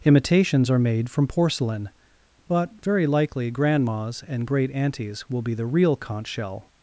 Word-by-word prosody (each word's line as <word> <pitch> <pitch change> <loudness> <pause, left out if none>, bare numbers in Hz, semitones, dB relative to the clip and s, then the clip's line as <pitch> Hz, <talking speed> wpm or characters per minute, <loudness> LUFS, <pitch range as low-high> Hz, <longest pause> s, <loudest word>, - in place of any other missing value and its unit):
Imitations 145 -1 +5
are 130 -1 +4
made 115 0 +1
from 140 +2 +1
porcelain, 130 - -1 0.6
but 175 0 0
very 200 -4 +2
likely 145 -5 0
grandma's 120 -5 0
and 120 -4 -5
great 135 0 0
auntie's 135 -5 -4
will 125 -2 -3
be 115 0 -4
the 115 +1 -4
real 160 +1 +3
conch 110 -2 -9
shell. 105 -3 -8
130 Hz, 160 wpm, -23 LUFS, 115-150 Hz, 0.6 s, Imitations